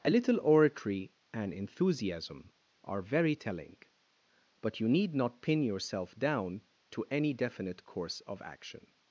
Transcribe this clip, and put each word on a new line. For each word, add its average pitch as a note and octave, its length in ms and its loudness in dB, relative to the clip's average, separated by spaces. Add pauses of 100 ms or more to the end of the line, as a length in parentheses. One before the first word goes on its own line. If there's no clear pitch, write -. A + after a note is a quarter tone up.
A D#3+ 80 4
little A3+ 340 4
oratory C#3 720 4 (200)
and G#2 180 -2
enthusiasm F#2+ 1000 -2 (340)
are F#2+ 160 -4
very D3 340 0
telling, F2+ 440 -8 (800)
but - 180 -4
you A2+ 80 0
need E3 280 2
not B2 260 -2
pin D#3 220 2
yourself G2 560 -4
down A2 420 0 (300)
to A2+ 180 -4
any D3 240 0
definite G#2 500 -4
course - 440 -8
of - 160 -10
action." - 480 -16 (200)